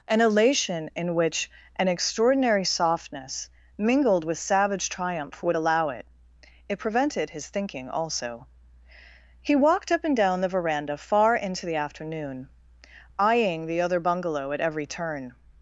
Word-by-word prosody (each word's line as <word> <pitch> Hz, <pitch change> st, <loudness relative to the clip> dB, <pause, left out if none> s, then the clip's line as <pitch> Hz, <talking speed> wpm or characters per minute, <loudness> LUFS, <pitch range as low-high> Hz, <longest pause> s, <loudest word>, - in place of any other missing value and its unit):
An 220 Hz, 0 st, +3 dB
elation 215 Hz, -, +3 dB
in 170 Hz, +1 st, -3 dB
which 165 Hz, -2 st, 0 dB, 0.2 s
an 185 Hz, -, +1 dB
extraordinary 225 Hz, +3 st, +3 dB
softness 165 Hz, -, -1 dB, 0.3 s
mingled 225 Hz, -, +3 dB
with 165 Hz, 0 st, -4 dB
savage 200 Hz, -1 st, +1 dB
triumph 180 Hz, -4 st, -6 dB
would 170 Hz, -1 st, +1 dB
allow 160 Hz, -1 st, +2 dB
it. -, -, -9 dB, 0.6 s
It 200 Hz, -, -3 dB
prevented 235 Hz, -, -1 dB
his 150 Hz, -4 st, -10 dB
thinking, 195 Hz, -11 st, -7 dB
also. 125 Hz, -8 st, -5 dB, 1.0 s
He 290 Hz, -, +2 dB
walked 325 Hz, +7 st, +4 dB
up 340 Hz, 0 st, +2 dB
and 305 Hz, -4 st, +1 dB
down 190 Hz, -5 st, +2 dB
the 190 Hz, -, +1 dB
veranda 155 Hz, -5 st, -2 dB
far 210 Hz, +8 st, +4 dB
into 190 Hz, -4 st, -4 dB
the 165 Hz, -2 st, -3 dB
afternoon, 150 Hz, -3 st, -7 dB, 0.7 s
eyeing 200 Hz, -6 st, +3 dB
the 165 Hz, +2 st, -1 dB
other 175 Hz, 0 st, +1 dB
bungalow 170 Hz, -5 st, -2 dB
at 145 Hz, -, -3 dB
every 155 Hz, -2 st, -2 dB
turn. 145 Hz, -4 st, -7 dB
175 Hz, 140 wpm, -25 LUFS, 155-210 Hz, 1.0 s, walked